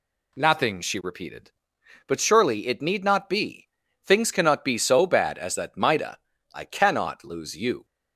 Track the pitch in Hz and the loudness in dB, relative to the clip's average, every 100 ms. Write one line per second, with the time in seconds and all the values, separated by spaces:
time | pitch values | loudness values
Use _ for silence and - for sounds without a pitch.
0 | _ _ _ - 156 156 120 92 - 101 | _ _ _ 0 0 2 0 -2 -6 -6
1 | 90 - 80 58 _ _ _ _ _ - | -8 -10 -14 -14 _ _ _ _ _ -20
2 | _ 131 - 226 175 107 98 113 151 202 | _ -2 4 4 4 0 -4 -4 -4 -2
3 | 196 196 - 208 143 - _ _ _ _ | 0 0 0 -4 -4 -8 _ _ _ _
4 | - 202 226 - 165 143 - 113 - 131 | 2 2 4 0 2 2 -2 -2 2 4
5 | 180 123 82 67 87 - 85 - 120 156 | 4 2 0 -4 -8 -6 -8 0 2 2
6 | 52 - _ _ _ - - - 196 135 | -2 -12 _ _ _ -18 -14 0 2 2
7 | 85 - - 85 78 76 120 - _ _ | -4 -8 -12 -12 -12 -6 -4 -6 _ _
8 | _ | _